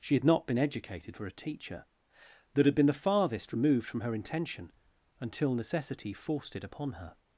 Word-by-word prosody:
She 145 - +2
had 130 - +1
not 165 +1 +6
been 120 - +1
educated 140 -3 -3
for - - -9
a - - -8
teacher; - - -9 0.7
that 145 0 +6
had 140 0 +6
been 145 -1 +7
the 145 - +5
farthest 195 +4 +1
removed 120 -1 +3
from 120 - -5
her 115 -1 -3
intention 110 - -5 0.5
until 130 +4 -1
necessity 120 - -4
forced 150 +1 -5
it - - -9
upon 145 -3 -7
her. 85 -6 -15
140 Hz, 185 wpm, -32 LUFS, 115-150 Hz, 0.7 s, been